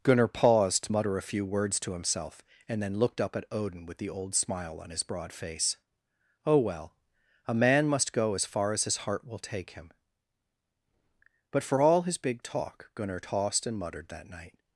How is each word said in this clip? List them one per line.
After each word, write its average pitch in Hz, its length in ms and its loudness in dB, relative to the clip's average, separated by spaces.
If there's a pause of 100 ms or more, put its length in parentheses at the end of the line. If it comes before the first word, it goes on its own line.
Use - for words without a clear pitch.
Gunnar 123 240 6
paused 110 580 6
to - 80 -4
mutter 107 260 0
a 92 60 -4
few 101 220 -4
words 101 360 -2
to 98 120 -6
himself 87 520 -6 (240)
and 110 120 -2
then 98 180 -4
looked 120 220 2
up 101 140 -2
at 107 160 -6
Odin 95 340 -6
with 85 120 -12
the 101 120 -6
old 95 260 -8
smile 85 440 -4
on 85 120 -14
his 82 120 -6
broad 85 300 -8
face. - 440 -6 (680)
"Oh, 151 140 6
well, 85 360 -2 (520)
a 120 80 -2
man 131 340 6
must 143 240 0
go 110 220 2
as 92 100 -2
far 104 280 0
as 104 120 -2
his - 200 -4
heart 101 200 -4
will 113 140 -10
take - 320 -10
him 82 200 -18 (1600)
"But 139 120 0
for 135 180 2
all 165 220 6
his 175 160 -4
big 123 240 -4
talk, - 500 -8
Gunnar 98 280 -4
tossed 101 480 -2
and 113 100 -4
muttered 82 320 -8
that 80 200 -16
night. 85 300 -16 (160)